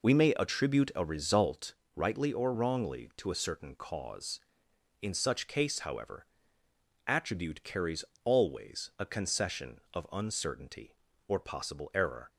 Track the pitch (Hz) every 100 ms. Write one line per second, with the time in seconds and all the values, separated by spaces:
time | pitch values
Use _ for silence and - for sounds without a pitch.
0 | 113 143 156 - 95 - 139 139 139 -
1 | 80 78 76 104 82 - - _ _ -
2 | 87 113 143 120 127 117 120 127 95 64
3 | 57 - 95 90 - 78 73 69 - 80
4 | 62 50 - - _ _ _ _ _ _
5 | 104 90 131 120 - 143 147 - - 58
6 | - - - _ _ _ _ _ _ _
7 | - 160 - 92 82 78 - 95 85 80
8 | - _ - 127 92 62 50 - - -
9 | 98 107 95 - 95 - 65 58 _ 87
10 | 82 95 107 - 76 64 67 - - _
11 | _ _ - 98 - - - 73 73 95
12 | 85 60 60